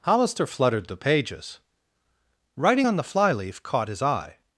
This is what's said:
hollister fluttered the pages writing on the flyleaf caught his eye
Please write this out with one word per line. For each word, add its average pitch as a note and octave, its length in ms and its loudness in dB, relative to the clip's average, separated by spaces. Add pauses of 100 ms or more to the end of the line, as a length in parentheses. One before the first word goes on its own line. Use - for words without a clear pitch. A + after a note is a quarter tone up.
hollister G#3+ 440 2
fluttered A#2 400 0
the F#2 100 -10
pages C3+ 640 -2 (960)
writing B3 300 4
on A#3 100 2
the D#3+ 80 0
flyleaf B2+ 640 0
caught A2 240 -2
his G#2 120 -8
eye A#2+ 380 -2 (180)